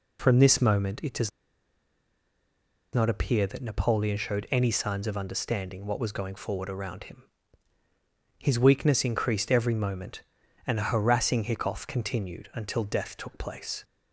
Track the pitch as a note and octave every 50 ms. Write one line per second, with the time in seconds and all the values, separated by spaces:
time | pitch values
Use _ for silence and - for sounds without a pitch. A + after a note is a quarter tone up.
0 | _ _ _ - - C3+ A#2+ B2 C3+ C3+ - - B2+ A2 G#2 G2+ G2 G2 G2+ -
1 | - C3+ - - A#2+ - _ _ _ _ _ _ _ _ _ _ _ _ _ _
2 | _ _ _ _ _ _ _ _ _ _ _ _ _ _ _ _ _ _ - B2
3 | A2+ A2 G#2 - - - B2+ G#2+ G2+ F#2+ - A2+ C3+ A#2 G#2 - - A#2+ A2 G#2+
4 | G#2+ G#2+ G#2 G#2 - - G#2+ G2+ G#2 - - B2 B2+ A#2+ A2 - - G#2+ G2+ G2
5 | G2+ A2+ G2+ G#2 F#2+ F#2 F#2+ - - - A#2 G2+ F#2+ F2+ F#2 F#2 G2+ G2+ G#2 -
6 | - G#2 G#2 - G2 F#2+ G2 - - - G2+ F#2 F#2 F#2 F#2+ F#2+ G2 F#2 E2 F#2
7 | - - - - - _ _ _ _ _ - _ _ _ _ _ _ _ _ _
8 | _ _ _ _ _ _ _ _ - C#3+ B2 A#2 B2 C3+ C#3 C3+ - D3+ C3+ -
9 | - B2 A2+ - - B2+ A2+ G2+ - - C3 A#2+ A#2 B2 A#2 A2 G#2 G2 G2 F#2
10 | F#2 - - - - _ _ _ _ _ _ _ - - A#2 G#2+ G#2 - B2+ A2
11 | G#2 A#2 A#2+ A#2+ - - B2+ A#2 G#2 A2+ A#2 - - G2+ G2+ - - - - B2+
12 | A2 - - A2+ G2 F#2 E2+ - - - - A#2+ G#2+ - - B2 G#2+ G2+ - G#2
13 | - - - - - - - - - - - - - - - - - _ _ _
14 | _ _